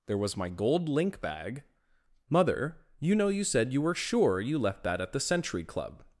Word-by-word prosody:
There 105 - -1
was 100 -2 -2
my 90 -2 -4
gold 150 - +1
link 160 +7 0
bag" 80 - -7 0.7
"Mother, 165 -1 +2 0.2
you 165 +7 +2
know 205 -1 +4
you 200 +1 0
said 130 - +2
you 140 +2 +1
were 165 +3 +2
sure 180 - +2
you 145 +9 -1
left 95 -7 -2
that 90 +1 -1
at 90 - -5
the 140 - -2
Century 170 - 0
Club." - - -9
140 Hz, 205 wpm, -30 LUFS, -, 0.7 s, know